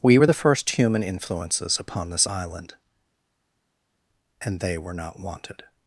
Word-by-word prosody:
We 125 0 +9
were 150 +4 +8
the 165 - +5
first 145 -3 +2
human 110 -3 +2
influences 90 -3 -2
upon 85 0 -9
this 85 -2 +4
island, 90 -3 -9 1.7
and 95 -4 -6
they 90 -3 -4
were 90 +2 -11
not 80 -1 -11
wanted. - - -13
90 Hz, 145 wpm, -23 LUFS, 85-110 Hz, 1.7 s, We